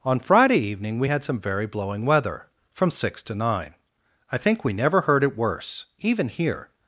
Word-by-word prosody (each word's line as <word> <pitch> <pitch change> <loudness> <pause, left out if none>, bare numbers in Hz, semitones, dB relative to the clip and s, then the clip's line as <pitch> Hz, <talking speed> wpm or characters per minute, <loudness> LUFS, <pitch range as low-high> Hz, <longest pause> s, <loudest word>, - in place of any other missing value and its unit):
On 130 -1 +1
Friday 255 - +6
evening 105 +1 -4
we 135 +3 0
had 145 0 -1
some 140 -8 -3
very 100 +1 -3
blowing 105 0 -6
weather, 150 -1 +1 0.2
from - - +1
six - - -2
to 115 - -8
nine; 105 -8 -3 0.6
I - - -2
think 215 +2 +1
we - - 0
never 150 - +3
heard 145 -4 +3
it 140 - 0
worse, 110 -3 -3
even 220 -1 0
here. 160 -6 -4
125 Hz, 190 wpm, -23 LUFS, 105-150 Hz, 0.6 s, Friday